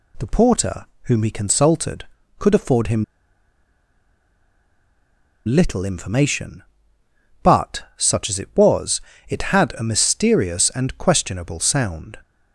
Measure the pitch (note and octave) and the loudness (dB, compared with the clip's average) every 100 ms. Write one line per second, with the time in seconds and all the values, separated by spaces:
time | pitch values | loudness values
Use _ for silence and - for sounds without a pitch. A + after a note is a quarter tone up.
0 | _ - G#2+ - A#3+ A3+ F2+ - - _ | _ -12 -4 2 4 4 0 -8 -16 _
1 | - A#2 A2 - G2+ - D3 D#3+ - - | -2 0 0 -4 -4 2 4 2 -2 -8
2 | - _ _ _ G#3 G3+ - B2 A2 A2+ | -16 _ _ _ 2 2 2 0 2 -2
3 | G#2+ _ _ _ _ _ _ _ _ _ | -2 _ _ _ _ _ _ _ _ _
4 | _ _ _ _ _ _ _ _ _ _ | _ _ _ _ _ _ _ _ _ _
5 | _ _ _ _ G#2+ D3 F3 G2 F#2+ F2 | _ _ _ _ 0 2 0 -2 -6 -6
6 | - A#2+ C#3+ - - - _ _ _ _ | -4 0 0 -2 -8 -16 _ _ _ _
7 | _ _ _ _ F#3 A#2+ - - - _ | _ _ _ _ 2 4 0 -10 -16 _
8 | - A2 - G2 - - F#2 F2+ E2+ - | -2 -2 -4 -8 -4 4 4 4 -2 -6
9 | - - - C#3 - F#3+ D#3 - A2+ G#2+ | -8 -20 -10 -8 0 0 0 -2 -4 0
10 | - - A3 G#3 F#2 E2+ - C3 C3 - | 0 0 2 2 0 -2 -2 -2 -6 -2
11 | - D#3+ - F#2 E2+ E2 - D3 A2 D#2+ | 0 0 -2 -10 -10 -4 -2 0 -2 -6
12 | - - _ _ _ | -14 -20 _ _ _